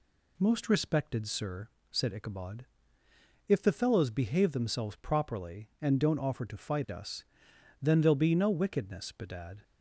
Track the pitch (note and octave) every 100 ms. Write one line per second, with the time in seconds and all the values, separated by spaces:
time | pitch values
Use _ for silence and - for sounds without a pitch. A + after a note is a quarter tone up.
0 | _ _ _ _ G3 A#3 - G3+ - D#3
1 | - A#2+ G#2 - G#2 F#2 G#2 _ _ -
2 | B2+ G2+ A2+ G2 F#2 A2 B2+ _ _ _
3 | _ _ _ _ - G3+ G#3+ - B3 G#3+
4 | C3+ A2 G#2+ D#3+ G3 C3+ A#2 - G#2+ -
5 | - D3+ D3 G#2+ E2+ F#2 G#2+ _ D3 C3+
6 | D3+ D3 C3+ B2+ A#2 G#2 - D3 C#3 E2+
7 | - - _ _ _ _ - _ C#3 D#3+
8 | D#3 C#3 D#3+ E3 G#3 E3 F#3+ C#3+ G2 F2+
9 | - - F2 F2+ E2+ G2+ _ _